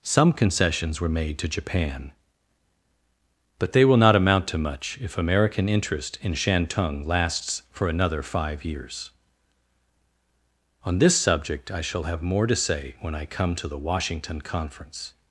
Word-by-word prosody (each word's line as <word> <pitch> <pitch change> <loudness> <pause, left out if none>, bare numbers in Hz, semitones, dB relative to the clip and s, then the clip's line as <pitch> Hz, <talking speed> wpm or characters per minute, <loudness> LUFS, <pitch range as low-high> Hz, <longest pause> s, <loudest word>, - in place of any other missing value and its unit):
Some 155 +4 +5
concessions 85 - +1
were 85 -1 -2
made 80 -2 -3
to 85 - -3
Japan, 70 -4 -4 1.5
but - - -3
they 130 0 +8
will 135 -1 +7
not 110 -2 +8
amount 95 -1 +4
to - - -3
much 75 -3 -5
if - - -9
American 100 +3 +1
interest 105 0 -2
in - - -3
Shantung 85 -5 -1
lasts 85 0 -1
for - - -3
another 80 -3 -1
five 75 +1 -5
years. 70 -6 -8 1.7
On 90 - -1
this 180 - +7
subject, 85 - 0
I - - -6
shall 90 - -4
have 85 +1 -6
more 100 +5 0
to 125 - +2
say 70 -8 -2
when 80 - -7
I 75 0 -7
come 90 +2 -3
to 85 - -6
the 75 - -9
Washington 85 0 -4
Conference. 80 -1 -9
85 Hz, 155 wpm, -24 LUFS, 75-95 Hz, 1.7 s, they